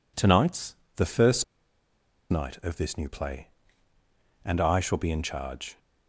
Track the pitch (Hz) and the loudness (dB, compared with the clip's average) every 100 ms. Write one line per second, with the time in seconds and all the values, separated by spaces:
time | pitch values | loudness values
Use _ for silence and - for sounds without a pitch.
0 | _ - 107 92 165 - - _ _ - | _ 2 6 6 4 -2 -14 _ _ -4
1 | 92 - 120 123 - _ _ _ _ _ | -2 4 4 4 -6 _ _ _ _ _
2 | _ _ _ 85 65 - 87 80 78 - | _ _ _ -2 -2 -8 -8 -4 -6 -4
3 | 73 - 71 67 - _ _ _ _ _ | -8 -6 -8 -8 -16 _ _ _ _ _
4 | _ _ _ _ - 85 82 90 - 90 | _ _ _ _ -4 0 2 2 0 -2
5 | 82 78 78 69 67 65 - - _ _ | -2 -4 -4 -8 -10 -12 -16 -18 _ _